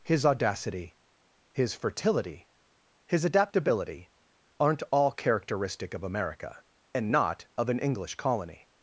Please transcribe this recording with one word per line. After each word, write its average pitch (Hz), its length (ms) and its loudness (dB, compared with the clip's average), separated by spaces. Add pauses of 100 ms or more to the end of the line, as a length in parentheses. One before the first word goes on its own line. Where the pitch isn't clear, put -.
His 147 220 2
audacity, 101 720 0 (560)
his 123 220 0
fertility, 113 760 -2 (580)
his 165 180 2
adaptability, 143 840 0 (500)
aren't 151 320 2
all 143 200 4
characteristic 101 800 -2
of 87 100 -8
America, 90 600 -6 (300)
and 113 200 0
not 110 360 0 (100)
of 120 120 0
an 123 100 0
English 110 360 -2
colony. 95 540 -4 (140)